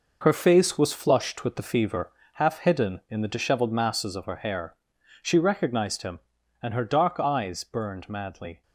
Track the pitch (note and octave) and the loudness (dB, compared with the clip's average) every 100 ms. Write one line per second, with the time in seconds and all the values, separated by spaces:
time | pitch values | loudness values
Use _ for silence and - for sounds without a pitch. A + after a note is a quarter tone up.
0 | _ _ D#3 D3 F3+ F3 F3+ - D3 - | _ _ 2 4 6 6 6 0 0 0
1 | - B2+ - - B2 - - B2 G#2 F2+ | 2 2 2 -6 -6 -6 -2 0 0 -2
2 | F2 _ _ - D#3 - F3+ D3 G#2 F#2 | -6 _ _ -2 -2 2 0 2 0 -4
3 | _ G#2+ G#2+ A#2 - B2+ A#2+ A2+ A#2 - | _ -4 -4 -4 0 2 2 2 0 -2
4 | G#2+ F#2 F2+ F2+ A2 F#2+ E2 _ _ _ | -6 -8 -8 -6 -4 -4 -6 _ _ _
5 | _ - - F3 F3+ G3+ D3+ A#2 G2+ - | _ -12 2 4 4 0 -2 0 -2 -4
6 | F#2+ F2 _ _ _ _ A#2+ A2 A2+ D3 | -8 -10 _ _ _ _ -6 -4 0 2
7 | F3 - C#3+ C#3 G2 F2 - A#2 G#2+ F#2+ | 2 0 -2 0 -4 -8 -8 -6 -6 -8
8 | - G#2 G2 - F2 E2 _ | -10 -8 -8 -10 -14 -16 _